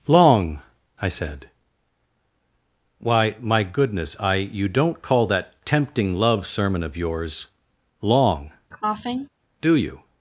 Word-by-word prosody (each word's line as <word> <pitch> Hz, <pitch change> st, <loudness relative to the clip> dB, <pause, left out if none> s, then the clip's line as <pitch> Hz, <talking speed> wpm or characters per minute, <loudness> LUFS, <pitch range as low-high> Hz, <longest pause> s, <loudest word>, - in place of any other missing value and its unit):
Long?" 130 Hz, -, +6 dB, 0.4 s
I -, -, 0 dB
said.' 75 Hz, -2 st, -5 dB, 1.5 s
Why, 110 Hz, -, +2 dB
my 110 Hz, -2 st, +2 dB
goodness 95 Hz, -, -2 dB
I 95 Hz, -2 st, +1 dB
you 100 Hz, +1 st, -2 dB
don't 150 Hz, -, +1 dB
call 120 Hz, -4 st, +2 dB
that -, -, -3 dB
Tempting 120 Hz, -10 st, 0 dB
Love 110 Hz, -1 st, +2 dB
sermon 100 Hz, -4 st, 0 dB
of 80 Hz, +1 st, -8 dB
yours 80 Hz, -1 st, -5 dB, 0.5 s
long, 100 Hz, -, +2 dB, 1.1 s
do 160 Hz, +1 st, +4 dB
you 140 Hz, -, -2 dB
105 Hz, 110 wpm, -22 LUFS, 90-125 Hz, 1.5 s, Long